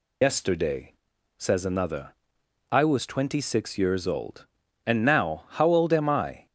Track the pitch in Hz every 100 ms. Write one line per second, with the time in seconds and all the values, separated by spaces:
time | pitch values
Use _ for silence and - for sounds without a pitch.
0 | _ _ 135 - - 85 82 67 65 _
1 | _ _ _ _ - 95 92 92 90 73
2 | 69 _ _ _ _ _ _ 131 156 131
3 | - - 135 147 - 113 - - 92 92
4 | 90 73 53 - - _ _ _ - 117
5 | 120 151 85 80 - - 160 170 165 160
6 | 147 143 73 64 _